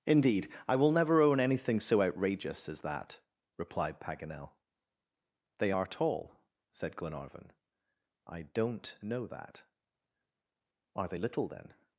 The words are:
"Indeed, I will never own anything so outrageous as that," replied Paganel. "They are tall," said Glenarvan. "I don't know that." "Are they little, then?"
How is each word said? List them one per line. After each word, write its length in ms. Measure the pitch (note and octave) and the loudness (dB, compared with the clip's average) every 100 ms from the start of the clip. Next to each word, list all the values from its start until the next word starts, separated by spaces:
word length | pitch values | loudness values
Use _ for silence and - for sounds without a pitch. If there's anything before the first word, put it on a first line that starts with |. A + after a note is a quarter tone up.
"Indeed, 460 | - D3+ C3 G2+ - - - | 6 6 6 4 -2 -8 -2
I 80 | |
will 160 | C3 D3+ | 4 4
never 300 | E3 D#3+ D#3+ | 4 4 6
own 180 | D3+ C3+ | 6 4
anything 400 | B2+ C3 - A2 | 2 0 0 0
so 220 | - A2 | 4 4
outrageous 680 | F#2 - G2 G2 D2 D2+ - | 4 2 -2 -2 -6 -8 -8
as 140 | D#2 | -8
that," 380 | D#2 D2 G1+ - _ _ _ | -6 -6 -8 -18 _ _ _
replied 440 | - E2+ F#2+ D#2 D2+ | -12 -6 -4 -4 -4
Paganel. 560 | - D#2 D#2+ D2 C#2+ _ _ _ _ _ _ _ _ _ _ _ | -10 -10 -10 -10 -12 _ _ _ _ _ _ _ _ _ _ _
"They 120 | G#2 | 0
are 160 | F#2+ | 0
tall," 520 | F#2+ - D#3+ E2+ E2 _ _ _ _ | -2 -2 -2 -2 -8 _ _ _ _
said 240 | - D#2+ | -8 -8
Glenarvan. 560 | - E2 D2 C#2 - - _ _ _ _ _ _ _ - | -6 -8 -8 -12 -16 -20 _ _ _ _ _ _ _ -16
"I 160 | E2+ | -14
don't 520 | D2+ - A2+ A2 - - | -6 -2 -2 -4 -12 -12
know 240 | G#2 A#2+ | -8 -8
that." 380 | G2+ D#2 - - _ _ _ _ _ _ _ _ _ _ _ _ _ | -8 -12 -16 -20 _ _ _ _ _ _ _ _ _ _ _ _ _
"Are 140 | - F#2 | -8 -6
they 80 | |
little, 320 | F2 - - F#2+ | -4 -4 -4 -6
then?" 260 | - - - _ | -8 -16 -20 _